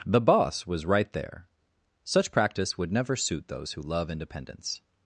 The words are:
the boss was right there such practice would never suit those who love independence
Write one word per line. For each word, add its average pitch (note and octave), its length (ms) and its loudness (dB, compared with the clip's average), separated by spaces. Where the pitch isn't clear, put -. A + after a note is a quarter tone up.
the G#2+ 160 4
boss B2 440 4
was E2+ 200 -2
right G2 280 2
there D#2+ 340 -8
such - 280 2
practice G#2 460 0
would F2 140 -2
never B2+ 240 0
suit - 320 -4
those C#2+ 260 -8
who D#2 80 -8
love D#2+ 280 -2
independence - 720 -8